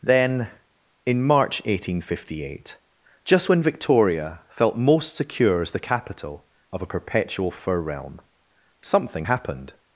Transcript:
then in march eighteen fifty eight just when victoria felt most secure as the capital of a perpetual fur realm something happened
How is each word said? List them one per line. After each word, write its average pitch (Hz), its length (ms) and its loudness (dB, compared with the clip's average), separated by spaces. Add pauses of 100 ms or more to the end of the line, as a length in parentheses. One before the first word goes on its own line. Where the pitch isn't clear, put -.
then 127 460 2 (600)
in 123 160 2
march 139 420 2
eighteen 90 380 -2
fifty - 340 -8
eight 71 400 -10 (480)
just 185 240 4
when 175 140 4
victoria 95 880 2
felt - 280 0
most 147 400 2
secure 98 460 2
as 82 80 -4
the - 80 -6
capital - 680 -6 (260)
of 92 120 -8
a 90 100 -10
perpetual 95 580 -2
fur 90 300 -4
realm 71 400 -10 (600)
something 87 440 -2
happened 80 520 -4 (200)